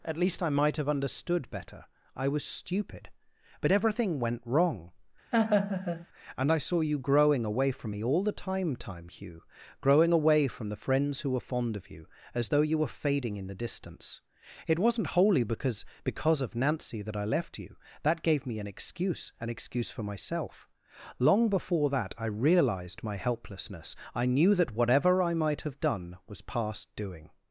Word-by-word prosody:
"At 160 -1 -5
least 180 +1 +2
I 170 - +1
might 150 +1 +2
have 150 -1 -2
understood 145 +1 0
better. - - -11 0.3
I 135 +1 -2
was 145 +1 +2
stupid. 195 +3 0 0.5
But - - +1
everything 205 - +2
went 120 0 -2
wrong. 120 - 0 1.4
And 135 +5 +2
I 160 - +3
saw 170 +4 +2
you 150 -2 0
growing 140 -1 +4
away 130 +6 0
from 110 -4 -8
me 105 +1 -6
all 150 +11 +2
the 210 - 0
time 190 -9 -3
time, 90 -8 -10
Hugh, 85 -2 -14 0.4
growing 155 +5 +5
away 155 -3 +4
from 110 -4 -8
the 105 - -5
friends 140 +3 +1
who 140 - -2
were 130 -1 0
fond 120 -4 -3
of 100 - -11
you, 80 0 -15 0.3
as 120 -2 -1
though 145 0 +4
you 155 +1 +1
were 155 -2 0
fading 140 -6 -2
in 95 -1 -8
the 100 - -8
distance. 115 +5 -3 0.5
It 160 0 +2
wasn't 230 +3 +1
wholly 180 - +5
because 115 +1 -2 0.2
because 155 -1 +1
of 120 -2 -5
Nancy 135 -4 +1
that 105 +1 -7
I 105 - -3
left 150 +11 -2
you. - - -12 0.3
That 165 +2 +1
gave 150 -5 +1
me 115 -3 -4
an 105 - -6
excuse 175 - -1
an 115 - -5
excuse 120 0 -1
for 115 - -7
myself. 100 -2 -2 0.5
Long 200 - +5
before 170 -7 0
that 125 -9 -2
I 115 - -5
realized 105 - +1
my 105 -2 -4
helplessness, 100 -6 -3 0.2
I 120 +1 0
knew 150 +11 +4
that 170 - 0
whatever 140 +11 +4
I 170 -1 +1
might 155 -2 0
have 145 -3 -7
done 90 - -2
was 105 - -9
past 110 -2 -4
doing." 90 -7 -9
135 Hz, 180 wpm, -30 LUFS, 110-160 Hz, 1.4 s, growing